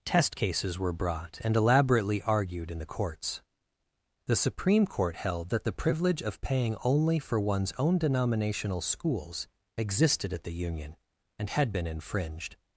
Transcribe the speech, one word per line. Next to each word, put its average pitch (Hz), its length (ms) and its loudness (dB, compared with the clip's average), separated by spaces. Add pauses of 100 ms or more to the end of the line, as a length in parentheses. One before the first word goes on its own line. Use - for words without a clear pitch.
Test - 300 2
cases 92 440 -2
were 90 140 0
brought 82 500 -4
and 110 120 2
elaborately 113 680 4
argued 90 480 -2
in 82 100 -6
the 82 60 -6
courts. - 560 -6 (840)
The 117 80 4
Supreme 196 520 2
Court 87 300 -2
held 87 320 -4
that 113 160 0
the 107 80 0
privilege 165 480 0
of - 200 -6
paying 123 440 0
only 156 340 4
for 117 200 0
one's 98 380 0
own 170 200 2
denominational 113 840 0
schools 85 680 -4 (300)
existed 104 560 2
at 87 100 -6
the 85 100 -8
union, 82 420 -4 (420)
and 107 120 -4
had 131 240 0
been 85 160 -2
infringed. 82 680 -6 (200)